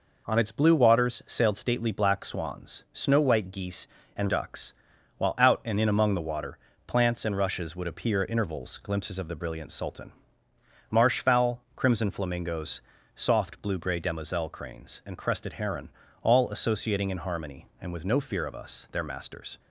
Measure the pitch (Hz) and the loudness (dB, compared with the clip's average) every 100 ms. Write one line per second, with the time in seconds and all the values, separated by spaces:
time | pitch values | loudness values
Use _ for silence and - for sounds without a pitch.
0 | _ _ - 110 110 - 156 156 117 117 | _ _ 0 2 2 4 6 8 8 8
1 | 123 - - - 110 104 - 120 113 104 | 4 0 -4 2 2 2 -2 0 0 2
2 | 101 98 - 95 78 - - - _ - | 2 2 -2 -4 -4 -6 -12 -12 _ -4
3 | - 143 139 113 92 98 92 - - - | 2 4 6 2 0 -6 -4 -6 -8 -14
4 | _ - 101 87 - - - _ _ _ | _ -4 0 0 -2 -8 -10 _ _ _
5 | _ _ 95 - 127 117 120 104 110 104 | _ _ -2 4 4 4 0 0 2 2
6 | 107 95 78 76 71 - _ _ - 127 | 2 0 -2 -6 -6 -12 _ _ -4 2
7 | 120 117 110 98 95 - 82 85 87 78 | 2 0 -2 0 0 -2 -6 -4 -6 -4
8 | 120 98 95 113 80 76 64 - - 101 | -2 0 0 -2 -2 -4 -8 -12 -4 -4
9 | - 92 82 80 85 80 76 - 80 - | -2 -6 -6 -6 -4 -6 -6 -4 -4 -8
10 | - _ _ _ _ _ _ _ _ 110 | -16 _ _ _ _ _ _ _ _ 2
11 | 123 - - 123 123 120 _ - 131 117 | 4 2 2 2 2 -2 _ 0 2 4
12 | 104 - 90 87 85 82 76 - _ _ | 0 -2 -4 -2 -2 -4 -4 -6 _ _
13 | _ - - 113 95 - 101 95 92 87 | _ -6 2 2 2 -6 -4 -2 0 -2
14 | 87 80 78 90 78 - 65 58 - - | -2 -4 -2 -2 -4 -6 -12 -12 -12 -10
15 | - 92 - 110 92 - 104 82 71 _ | -10 -6 -2 -2 -4 -4 -4 -4 -8 _
16 | _ _ - 127 123 104 - 110 113 98 | _ _ 4 4 2 -2 0 0 0 -2
17 | 98 90 92 85 76 71 - _ 90 85 | -2 -4 -4 -6 -6 -12 -20 _ -8 -6
18 | 90 135 139 92 73 58 - - - 87 | 0 0 0 -4 -4 -8 -10 -10 -6 -6
19 | 76 67 - - 78 - _ | -4 -8 -10 -12 -14 -16 _